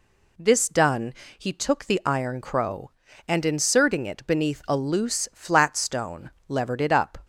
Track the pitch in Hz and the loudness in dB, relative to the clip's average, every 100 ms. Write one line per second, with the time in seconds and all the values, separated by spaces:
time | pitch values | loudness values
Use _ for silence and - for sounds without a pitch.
0 | _ _ _ - 170 247 - - 151 123 | _ _ _ -2 2 4 2 4 4 2
1 | 117 - - - 190 - - 285 - 196 | -4 -10 -20 -8 -8 -4 -2 -2 0 0
2 | - 139 127 127 - 131 110 98 - _ | 0 -2 -2 -6 -2 -2 -2 -6 -12 _
3 | _ - - 170 160 151 - 247 285 165 | _ -20 -4 -2 0 -2 2 4 4 0
4 | 110 - - 156 151 143 - 139 139 175 | -6 -10 -2 0 0 -4 -2 -2 0 -2
5 | 233 - - _ - 165 151 - - 131 | -2 -4 -6 _ 2 4 4 0 -6 -6
6 | 104 85 - _ - 135 120 123 151 147 | -8 -12 -16 _ -6 -4 -4 -2 2 2
7 | 85 - | 0 -8